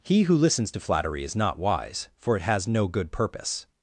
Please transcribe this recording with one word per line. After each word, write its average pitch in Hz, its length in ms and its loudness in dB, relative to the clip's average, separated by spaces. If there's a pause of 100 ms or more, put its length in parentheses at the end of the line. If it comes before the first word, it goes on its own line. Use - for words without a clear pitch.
He 202 200 4
who 175 120 6
listens 147 360 2
to 104 80 -8
flattery 78 440 -2
is 69 120 -8
not 104 240 0
wise, 82 500 -4 (100)
for 113 180 0
it 90 60 -4
has 101 240 0
no 110 200 2
good 90 240 -2
purpose. - 560 -6 (160)